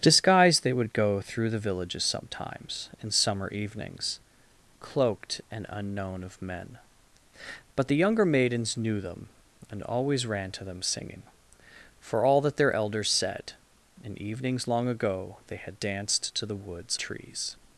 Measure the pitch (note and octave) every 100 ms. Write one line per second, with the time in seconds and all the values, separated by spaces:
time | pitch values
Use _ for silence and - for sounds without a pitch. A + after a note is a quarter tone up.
0 | D#3+ D#3 - F#3 F3+ D#3+ B2+ B2+ A2+ -
1 | G#2 G2 - - A2+ A2 G#2 F#2 F2+ -
2 | - - - - - - - - - -
3 | A2+ - - G2 F#2+ G2+ G#2 G#2+ G1+ -
4 | - - _ _ _ - _ _ - D3+
5 | B2 G2 - - - G#2+ - G#2 G2+ G2+
6 | F#2+ F#2 F#2 - F#2 F2+ F#2+ A#2+ - _
7 | _ _ _ - - - - - B2+ C#3+
8 | F#3+ A3 F#3+ C#3 B2 A#2+ A2+ - A2+ G#2
9 | F#2+ - - - _ _ - G#2 - A#2+
10 | C#3 C#3 A#2+ G2+ F#2+ - G2 F2+ - -
11 | - - - - _ - - - - _
12 | - A2+ B2 C#3+ C#3+ - C#3+ A2 G#2 G#2+
13 | G2+ - F#2 - - - _ _ _ -
14 | A2+ - G2+ A2 B2+ B2+ B2 A#2+ B2 A#2
15 | A2 F#2+ F#2+ G2+ - G2+ - G2 G#2 G2
16 | G2+ - - - G#2+ G2+ G2+ E2+ - -
17 | - - - - - - -